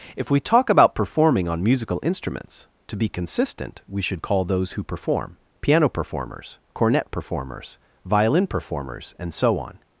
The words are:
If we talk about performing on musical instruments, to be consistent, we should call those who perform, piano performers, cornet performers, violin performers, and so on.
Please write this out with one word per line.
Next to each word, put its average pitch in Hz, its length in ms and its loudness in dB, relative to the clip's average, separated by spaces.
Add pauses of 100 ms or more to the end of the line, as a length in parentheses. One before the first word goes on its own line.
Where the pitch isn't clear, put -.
(140)
If 127 160 -4
we 139 80 4
talk 247 300 2
about 139 260 6
performing 113 520 2
on 85 160 -2
musical 113 400 2
instruments, - 640 -6 (200)
to - 80 -6
be 104 140 0
consistent, - 800 -4
we 98 140 -4
should 92 200 -4
call 95 240 0
those 92 280 -2
who 98 100 -4
perform, 87 540 -4 (240)
piano 151 280 4
performers, 62 720 -6 (140)
cornet 117 380 0
performers, 65 640 -8 (280)
violin 110 420 2
performers, 69 720 -6
and 87 140 -6
so 113 260 2
on. 60 200 -10 (220)